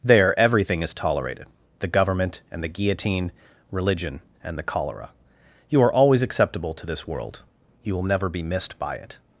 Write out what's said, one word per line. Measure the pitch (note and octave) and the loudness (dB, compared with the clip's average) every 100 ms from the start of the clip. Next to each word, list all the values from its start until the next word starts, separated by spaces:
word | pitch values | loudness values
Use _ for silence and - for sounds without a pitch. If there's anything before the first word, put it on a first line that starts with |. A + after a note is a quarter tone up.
There | B2 A2+ F#2 - | 8 6 6 4
everything | A#2 A2+ F#2+ E2+ | 4 4 2 -2
is | E2 | -4
tolerated: | - F2 D2 B1+ - - _ _ _ | -2 -2 -2 -4 -10 -16 _ _ _
the | F2+ | -2
government | G2 F#2+ F#2 F#2 - _ | 2 2 0 -2 -6 _
and | E2+ | -10
the | E2 | -8
guillotine, | F2 G2+ F#2+ G#2+ F#2 F2 _ _ _ _ | -4 -2 -2 -2 -2 -4 _ _ _ _
religion | F#2+ F#2+ F2 E2+ C2+ _ _ | -2 -2 -2 -4 -10 _ _
and | F2+ D#2 | -10 -8
the | |
cholera. | - - C#2+ G#1+ - _ _ _ _ _ _ | -6 -4 -6 -8 -16 _ _ _ _ _ _
You | D3 | 4
are | A#2+ | 4
always | B2+ C#3 C3 | 6 6 4
acceptable | B2+ - G2+ F2 D#2+ | 2 2 2 0 -6
to | D#2 | -8
this | E2+ D#2 - | -8 -8 -8
world, | C#2+ A1+ - - _ _ _ | -8 -8 -14 -20 _ _ _
you | G#2+ | -6
will | F#2 | -4
never | F#2+ F#2+ F#2+ | 0 0 0
be | F2 | -4
missed | E2 F2+ - - | -4 -4 -4 -6
by | C#2+ | -8
it. | C2 - - _ _ | -8 -12 -20 _ _